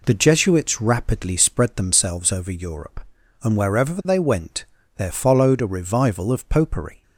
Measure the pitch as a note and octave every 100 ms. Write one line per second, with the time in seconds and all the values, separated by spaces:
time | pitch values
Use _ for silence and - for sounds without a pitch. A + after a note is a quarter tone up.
0 | - G#2 D3+ D#3 - E3 - - A2 A#2
1 | - A2 F2+ F2+ - - B2 - F#2 -
2 | F#2+ F2 F2+ F#2 F2+ F2 F2 D#2 - -
3 | - _ _ _ A2+ G#2+ G2+ G#2+ C#3 F3+
4 | F#3 F#3+ D#3 G2 D#2+ - - _ _ -
5 | F#2 - C3 C3 C3 B2+ A2 F#2 F2 A#2
6 | C3 F2+ F#2+ B2+ - D3+ D#3+ F3 - -
7 | _